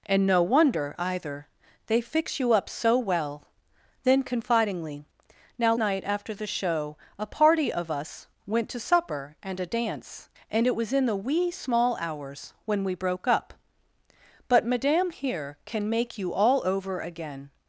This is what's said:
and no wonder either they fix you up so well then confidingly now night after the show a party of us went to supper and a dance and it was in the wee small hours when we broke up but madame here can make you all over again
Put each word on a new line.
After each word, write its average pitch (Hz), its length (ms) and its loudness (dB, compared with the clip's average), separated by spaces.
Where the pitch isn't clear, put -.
and 196 180 4
no 190 160 4
wonder 180 560 2
either 175 500 -6
they 226 160 0
fix - 380 -4
you 247 140 4
up 208 140 2
so 233 300 0
well 170 460 -2
then 262 180 4
confidingly 196 840 -2
now 226 180 4
night 202 260 0
after 202 320 -4
the 202 140 -6
show 156 480 -2
a 214 100 -6
party 311 460 4
of 165 200 -4
us - 340 -6
went 220 260 -2
to 240 100 -8
supper 156 600 0
and 190 200 -6
a 180 60 -2
dance 190 640 -6
and 233 160 2
it 247 80 2
was 214 180 -2
in 269 140 2
the 226 80 0
wee 302 380 0
small 240 460 0
hours 147 560 -8
when 202 180 0
we 190 140 -2
broke 180 320 -2
up - 260 0
but 247 180 4
madame 277 440 2
here 160 540 -6
can 208 240 -4
make 233 300 -2
you 185 160 -2
all 240 320 4
over 190 340 -2
again 147 500 -8